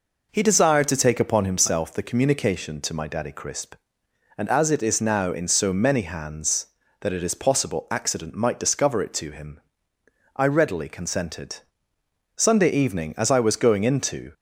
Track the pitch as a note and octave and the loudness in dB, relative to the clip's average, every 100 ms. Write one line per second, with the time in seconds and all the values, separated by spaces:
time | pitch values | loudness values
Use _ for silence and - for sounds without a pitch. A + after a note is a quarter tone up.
0 | _ _ _ - G#3+ G3 E3+ D3 C#3+ C3 | _ _ _ 0 2 6 6 4 2 4
1 | B2+ A#2 A#2 A2 G2 F#2 - E2+ E2 - | 4 4 2 2 2 0 2 0 -2 -6
2 | - B2 C#3 C#3+ A2 F2 - D2+ - D#2+ | -2 0 2 2 0 -2 -6 -8 -8 -6
3 | D#2 D#2+ D2 - D2 C#2 - - _ _ | -6 -6 -8 -10 -10 -10 -12 -18 _ _
4 | _ _ _ - G#2 C3 D#3 D3+ A2 G#2 | _ _ _ -10 0 0 2 0 0 0
5 | A2 G#2 F#2 E2 F2 - G2+ F#2 B2+ C#3 | 0 0 0 -4 -2 0 0 2 2 2
6 | E2+ E2+ D2+ D#2 D#2 - - _ _ _ | -2 -10 -10 -8 -4 -4 -6 _ _ _
7 | G2+ F2+ F2 - C3+ C3 E2+ D#2+ - A2+ | -4 -2 -4 -2 0 0 -2 -6 -4 -4
8 | - F#2 E2 F#2+ A#2+ - - - C#3 A#2 | -4 -6 -10 -4 -4 -2 -4 0 0 0
9 | E2 - D2+ D2+ D2+ D2 _ _ _ _ | -4 -6 -10 -12 -16 -16 _ _ _ _
10 | _ _ _ - C#3 D3 D#3 F2 C#2+ - | _ _ _ -2 2 4 2 0 -6 -8
11 | E2+ G2 E2+ - C#2 - _ _ _ _ | -4 -4 -4 -8 -12 -14 _ _ _ _
12 | _ _ _ - G#3+ A3 E3+ C#3+ C3 G2 | _ _ _ 0 2 4 4 4 0 -2
13 | D#2 D#2+ A2 C3 A2 - B2 G2+ A2+ C#3 | -6 -2 2 4 4 4 4 4 2 0
14 | - C2+ B1 - | -2 -8 -12 -18